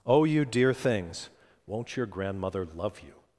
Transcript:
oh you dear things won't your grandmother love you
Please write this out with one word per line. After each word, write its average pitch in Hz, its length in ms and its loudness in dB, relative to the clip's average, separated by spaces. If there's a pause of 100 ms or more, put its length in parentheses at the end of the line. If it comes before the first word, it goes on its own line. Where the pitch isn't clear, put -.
oh 135 200 6
you 156 220 4
dear 123 280 4
things 98 560 -2 (380)
won't 113 300 -8
your 123 80 -2
grandmother 95 600 -4
love 85 400 -6
you - 140 -20 (180)